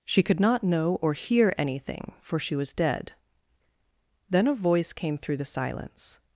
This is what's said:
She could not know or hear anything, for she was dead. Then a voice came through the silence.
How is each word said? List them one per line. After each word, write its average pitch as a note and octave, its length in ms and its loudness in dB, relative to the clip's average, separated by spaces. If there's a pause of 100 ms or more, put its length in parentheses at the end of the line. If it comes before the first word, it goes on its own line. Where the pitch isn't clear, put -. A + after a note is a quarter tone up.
She - 180 4
could E3 160 2
not A3+ 240 2
know F3 380 2
or D#3 120 2
hear A#3 440 2
anything, - 640 -6
for - 180 -4
she - 160 -4
was C#3+ 180 -4
dead. - 400 -2 (1160)
Then F#3 180 4
a C#4+ 80 2
voice F3 380 2
came D3+ 240 -4
through D3 200 -4
the C#3+ 80 -6
silence. - 760 -8 (140)